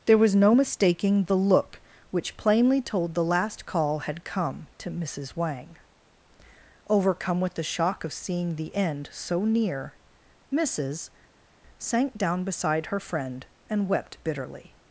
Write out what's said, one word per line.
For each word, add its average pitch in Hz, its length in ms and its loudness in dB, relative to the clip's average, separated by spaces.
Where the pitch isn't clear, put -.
There 220 100 8
was 214 180 6
no 202 200 8
mistaking 202 720 4
the 190 120 2
look 190 440 2
which - 260 -4
plainly 247 440 4
told 175 340 -2
the 170 100 0
last 175 400 -2
call 151 340 0
had 165 260 -8
come 151 420 -4
to 175 120 -8
Missus 151 440 -8
Wang. 165 420 -6
Overcome 185 520 2
with 180 140 -2
the 165 80 -4
shock 175 420 -2
of 147 80 -6
seeing 175 420 -4
the 156 200 -8
end 151 360 -2
so 180 340 -4
near, 196 520 -2
Missus, 165 600 -4
sank 254 380 -2
down 180 260 0
beside 160 440 -2
her - 120 -4
friend 131 480 -6
and 202 200 -2
wept - 340 -2
bitterly. 139 540 -8